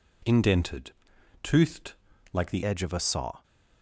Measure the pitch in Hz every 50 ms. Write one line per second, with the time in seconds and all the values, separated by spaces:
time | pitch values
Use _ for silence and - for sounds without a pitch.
0 | _ _ _ _ - 113 120 120 110 107 95 90 85 - - 65 62 - _ _
1 | _ _ _ _ _ _ _ _ - - - 151 170 - - - _ - - _
2 | _ _ _ _ _ _ - 92 87 - - 92 95 104 101 85 92 80 87 87
3 | - - - 78 64 57 - - _ _ _ _ _ _ _ _